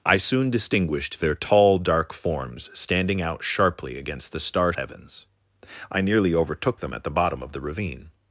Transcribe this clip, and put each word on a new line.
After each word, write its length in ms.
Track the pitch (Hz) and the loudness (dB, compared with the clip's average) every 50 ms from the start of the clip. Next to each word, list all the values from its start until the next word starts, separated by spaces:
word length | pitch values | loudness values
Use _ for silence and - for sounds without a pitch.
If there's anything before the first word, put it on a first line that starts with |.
| _ | _
I 140 | - 95 | 4 2
soon 320 | 98 - - 131 131 135 131 | 4 4 2 0 2 2 2
distinguished 680 | 120 113 - - - 101 90 78 76 73 - - - - | 0 0 0 2 2 2 2 2 0 -2 -4 -8 -6 -2
their 160 | 80 78 76 | 0 -2 0
tall 420 | - - - 104 104 101 101 95 | -2 0 4 6 6 8 6 6
dark 340 | 90 90 90 80 82 80 - | 4 2 2 2 2 0 -2
forms 600 | - - - 90 78 71 65 62 60 - - - - | -10 -6 -4 -4 -2 -2 -4 -8 -10 -12 -14 -10 -8
standing 480 | - - - 90 92 95 92 98 95 | -8 -2 0 0 0 2 0 0 -2
out 220 | 82 82 80 - - | -2 -4 -4 -4 -4
sharply 560 | - - - 98 90 85 - - 65 64 67 | -2 2 2 2 2 2 -2 -10 -10 -10 -8
against 320 | 69 71 73 67 - - | -8 -8 -8 -8 -10 -8
the 80 | - - | -8 -6
star 340 | - - - 95 90 87 | -6 -2 0 2 2 2
heavens. 560 | 82 - 67 - - - - 71 - - - _ _ _ _ _ _ _ - - - - - - | 0 -2 -6 -8 -10 -18 -16 -18 -18 -18 -18 _ _ _ _ _ _ _ -20 -20 -18 -18 -14 -4
I 100 | - 95 | -2 0
nearly 320 | 95 98 107 110 98 90 82 | 2 4 4 4 4 4 4
overtook 480 | 82 82 73 76 - - 135 - - | 2 2 0 -2 -2 -2 -2 -2 -2
them 160 | 85 69 60 | -8 -10 -10
at 80 | 55 | -8
the 80 | - 78 | -8 -2
bottom 320 | 73 85 87 87 69 65 | 0 0 0 0 -2 -4
of 100 | 64 69 | -10 -10
the 80 | 71 69 | -8 -8
ravine. 520 | 65 73 80 104 104 85 65 65 71 82 _ _ _ _ | -6 -6 -6 -6 -6 -6 -8 -10 -16 -20 _ _ _ _